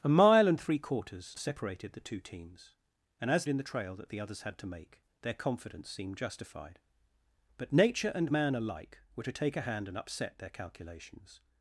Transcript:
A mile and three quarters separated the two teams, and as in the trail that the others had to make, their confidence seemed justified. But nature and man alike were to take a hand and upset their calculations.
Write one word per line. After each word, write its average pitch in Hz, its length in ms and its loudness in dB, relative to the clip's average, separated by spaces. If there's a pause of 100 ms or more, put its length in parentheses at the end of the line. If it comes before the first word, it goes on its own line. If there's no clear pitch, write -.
A 147 60 4
mile 208 380 10
and 165 120 4
three 151 200 0
quarters 101 560 -6
separated 101 580 -6
the - 60 -12
two 104 200 -8
teams, 87 560 -16 (440)
and 117 100 -2
as 170 180 2
in 139 80 0
the 135 80 -2
trail 95 320 -6
that 107 140 -14
the 104 100 -6
others 104 220 -8
had 101 160 -8
to - 80 -12
make, 87 360 -12 (200)
their 117 120 -4
confidence - 560 -6
seemed 95 280 -8
justified. 82 640 -10 (760)
But - 160 -6
nature 208 420 4
and 165 180 0
man 147 260 2
alike 107 440 -6 (140)
were 113 100 -8
to 127 80 -4
take 143 240 -2
a 151 60 -4
hand 104 260 -4
and 95 100 -8
upset - 400 -8
their 92 120 -12
calculations. - 920 -14 (180)